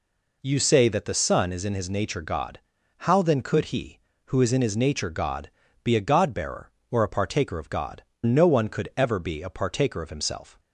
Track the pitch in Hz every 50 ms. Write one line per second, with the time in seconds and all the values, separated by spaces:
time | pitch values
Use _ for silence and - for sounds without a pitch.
0 | _ _ _ _ _ _ _ _ - 135 143 139 - - 165 139 120 117 101 101
1 | - - 95 - - - 202 143 95 90 90 90 92 104 101 95 90 90 98 101
2 | 107 107 - 95 80 - 90 73 62 60 - - _ _ _ _ _ _ _ _
3 | - 170 180 196 180 160 151 135 - - - 156 - - - 107 76 71 - _
4 | _ _ _ _ _ _ - 131 127 110 123 131 127 110 98 110 127 143 139 -
5 | - 90 82 95 85 73 67 73 76 - _ _ _ _ _ _ _ 120 117 110
6 | 98 92 143 165 190 151 104 - 78 67 62 - - _ _ _ _ _ - 117
7 | 107 95 - 104 98 - - 151 135 - 95 82 76 - - 87 73 58 - -
8 | _ _ _ _ - 117 120 147 175 180 147 120 107 104 - - 98 - _ -
9 | 135 123 113 92 82 95 80 76 82 92 _ - - 92 - - 143 127 - 90
10 | 80 - - 78 - - - - - - - _ _ _